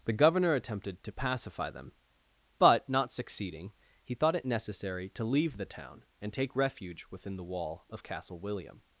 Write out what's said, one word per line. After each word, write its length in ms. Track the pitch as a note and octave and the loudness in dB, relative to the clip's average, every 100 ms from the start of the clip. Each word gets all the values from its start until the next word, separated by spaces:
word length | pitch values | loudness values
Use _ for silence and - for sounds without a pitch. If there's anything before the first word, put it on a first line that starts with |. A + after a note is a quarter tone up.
The 80 | - | -2
governor 400 | A2 D3+ F3+ F3+ | 6 6 8 4
attempted 500 | C#3 - G#2 G2+ F2+ | 2 0 -6 -6 -8
to 80 | - | -10
pacify 580 | - C3 B2+ - - D2+ | -4 -2 -2 -4 -4 -4
them; 240 | C2 C2+ _ _ _ _ _ _ _ | -6 -14 _ _ _ _ _ _ _
but, 300 | E3+ A#2 - | 8 8 4
not 220 | C3 B2 | 0 0
succeeding, 640 | - - - F#2+ D#2+ F#2+ - _ _ | -6 -8 -4 -6 -6 -12 -14 _ _
he 120 | - | -8
thought 200 | B2 D#3 | 2 2
it 100 | F3 | 2
necessary 640 | C3 A#2 - G2 G2 F#2 F#2+ | 0 -2 -2 -6 -6 -4 -6
to 140 | - | -4
leave 340 | A2+ C#3 E3 G2+ | 2 2 2 -2
the 80 | |
town, 400 | F#2+ - C2+ D2 - _ | -8 -8 -14 -16 -20 _
and 120 | G#2+ | -6
take 220 | C3 C3+ | -4 -2
refuge 500 | C3 C3+ - F#2 E2+ - | 0 -2 -2 -10 -10 -12
within 260 | F#2+ G2 F#2+ | -12 -8 -8
the 60 | |
wall 420 | F2+ F2+ D#2+ E2 _ | -6 -4 -4 -8 _
of 140 | A2+ | -14
Castle 360 | - E2 - F2 | -10 -10 -10 -10
William. 420 | G2+ G2+ C#2 - _ _ | -6 -6 -8 -16 _ _